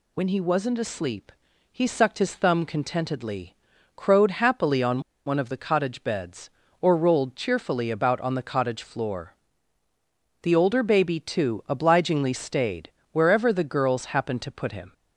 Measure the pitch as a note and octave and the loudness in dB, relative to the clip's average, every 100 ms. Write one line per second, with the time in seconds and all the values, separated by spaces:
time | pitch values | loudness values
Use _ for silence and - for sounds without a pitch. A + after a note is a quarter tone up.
0 | _ - F#3 G3 F3 F3+ A3 A#3 A3+ - | _ -4 -2 -2 0 0 0 -4 -4 -4
1 | C#3+ G#2 - _ _ _ _ - B3 - | -4 -4 -10 _ _ _ _ -4 -4 2
2 | G#3+ - G3 - F#3 E3+ E3 D3+ C#3 E3+ | 0 2 -2 2 2 2 0 -4 -4 -4
3 | D#3+ C#3 A2+ G2+ F2 _ _ _ _ - | -4 -6 -6 -8 -10 _ _ _ _ -6
4 | - G3 G#3 F3+ A#3 B3+ D#3 C3 B2 B2 | 4 6 4 4 0 2 0 2 0 0
5 | - _ - C#3 B2 C3+ - D#3 C#3 B2 | -6 _ -4 -4 -2 -8 -2 0 0 -6
6 | B2 G2+ F2+ - - _ _ _ F3+ E3+ | -4 -4 -6 -14 -20 _ _ _ 2 4
7 | E3+ D#3+ C3 - - B3 - B2+ A#2 A2 | 4 4 0 -6 -4 -4 -2 -2 -2 0
8 | B2+ B2+ B2+ C3 - C#3 B2 A2+ - A2+ | 0 0 -2 -4 -2 -2 -2 -6 -12 -6
9 | A2 F#2 D#2+ _ _ _ _ _ _ _ | -6 -6 -10 _ _ _ _ _ _ _
10 | _ _ _ _ E3+ E3 F#3 B3 A3 G#3 | _ _ _ _ 2 4 4 2 2 2
11 | F3 E3 - - C3+ A2 - C3+ D#3+ E3+ | 2 -2 -4 -2 0 -2 -4 0 4 4
12 | E3+ D3+ C3+ B2+ - D3+ A#2 E2+ - _ | 4 0 0 -4 -4 -2 -2 -4 -12 _
13 | _ D#3 E3 G#3+ A#3+ F3+ D3 D3 C3+ B2+ | _ 0 2 4 2 0 -2 0 0 0
14 | - C#3+ - B2 - - A#2+ G#2 F#2 _ | -2 -2 -2 -6 -6 -8 -8 -8 -14 _
15 | _ | _